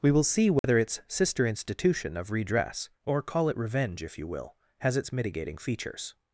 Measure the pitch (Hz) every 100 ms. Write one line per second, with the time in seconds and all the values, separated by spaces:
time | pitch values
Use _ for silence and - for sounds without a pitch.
0 | 143 147 147 - 220 143 - 117 113 -
1 | _ - 190 - 117 107 - 104 180 170
2 | - 85 92 110 101 110 - - - _
3 | - 143 - 165 160 123 113 131 123 85
4 | 80 - 80 78 64 _ _ _ 131 131
5 | - 127 113 80 78 76 - 113 - -
6 | - _ _